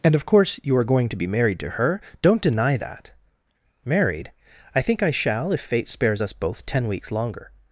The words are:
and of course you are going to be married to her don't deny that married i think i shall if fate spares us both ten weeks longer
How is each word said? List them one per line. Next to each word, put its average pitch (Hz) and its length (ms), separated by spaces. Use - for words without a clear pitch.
and 156 120
of 147 100
course - 380
you 131 140
are 123 60
going 123 260
to 110 60
be 87 120
married 104 320
to 73 120
her 165 300
don't 214 200
deny 123 360
that - 340
married 120 460
i 131 80
think 220 240
i 170 80
shall 123 400
if 156 100
fate 117 280
spares 107 340
us 101 120
both - 320
ten 107 220
weeks 101 240
longer 110 400